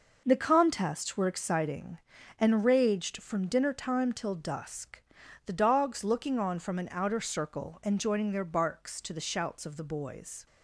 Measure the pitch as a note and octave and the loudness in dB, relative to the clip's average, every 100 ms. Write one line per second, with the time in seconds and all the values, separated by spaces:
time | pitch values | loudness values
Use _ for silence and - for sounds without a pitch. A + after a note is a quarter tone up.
0 | _ _ B3 C4 - D#4+ E4+ - F3+ D#3 | _ _ 4 4 8 8 8 4 -2 -2
1 | - - F#3 - - E3 D#3 C#3 F2+ E3+ | -6 0 -2 -2 0 0 0 -6 -10 -16
2 | _ - - - A3 A3 A3+ C4 A#3+ G3 | _ -20 -20 2 4 6 6 6 6 2
3 | - - - G#3 F#3 B3 C#4 C#4 - B3+ | -2 -10 -6 -4 0 2 0 -2 -2 0
4 | B3+ A3+ G#3+ F#3 D#3+ C3+ - - - - | 0 -2 -6 -6 -6 -8 -8 -14 -16 -20
5 | _ - - - - F3 G#3+ C4+ C#4+ - | _ -20 -20 -16 -10 2 4 4 0 -4
6 | G3+ A#3+ D4 B3+ F#3+ F3 - F3+ F3+ F3+ | -2 -2 0 -2 0 -2 -4 -4 -4 -4
7 | G3 A3+ - - D3+ D3 D3 D#3+ G#3 G3+ | -2 -2 -4 -4 -4 -6 -10 -6 -2 0
8 | A3+ G#3 G#3+ G3 F3+ E3 E3 - - - | 0 0 0 -4 -2 0 0 -4 -14 -14
9 | - D#3+ - F#3+ E3+ - D#3 D3 D3 D3+ | -10 -8 -6 -4 -4 -6 -12 -10 -8 -6
10 | C#3 A2+ - - - _ | -6 -10 -14 -16 -18 _